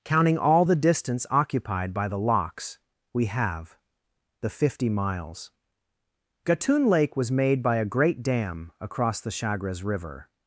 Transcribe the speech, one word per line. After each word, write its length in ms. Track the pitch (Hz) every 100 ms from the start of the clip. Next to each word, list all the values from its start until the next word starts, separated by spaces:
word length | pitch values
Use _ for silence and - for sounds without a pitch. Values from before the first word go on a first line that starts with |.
Counting 340 | - 156 165 165
all 280 | 147 160
the 120 | 175 165
distance 500 | 160 160 - 123 -
occupied 640 | 135 151 131 - 92 92
by 160 | 95 101
the 100 | 101
locks 600 | 110 110 80 - - - _ _ _
we 140 | 120 110
have 500 | 117 107 82 82 _ _ _ _ _ _ _
the 100 | 110
fifty 380 | - 147 - 120
miles. 640 | 104 98 92 80 80 - _ _ _ _ _ _ _ _ _ -
Gatun 420 | 170 - 294 254
Lake 280 | 175 147 -
was 160 | 120
made 300 | 131 135 135
by 140 | 123 117
a 80 |
great 380 | 104 123 160 110
dam 500 | 127 123 101 82 82 _
across 400 | 92 - 117 104
the 100 | 113
Chagres 520 | - 110 104 95 90
river. 480 | 98 101 82 69 - _